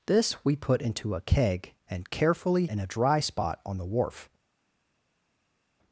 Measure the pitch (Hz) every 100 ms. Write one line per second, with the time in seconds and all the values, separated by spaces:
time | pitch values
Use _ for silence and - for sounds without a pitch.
0 | - 202 226 - 143 147 - 127 120 -
1 | 107 90 - - 113 92 - _ _ 92
2 | 92 - 156 170 185 180 175 107 95 113
3 | 127 151 147 - 82 - - 95 90 117
4 | 76 - - _ _ _ _ _ _ _
5 | _ _ _ _ _ _ _ _ _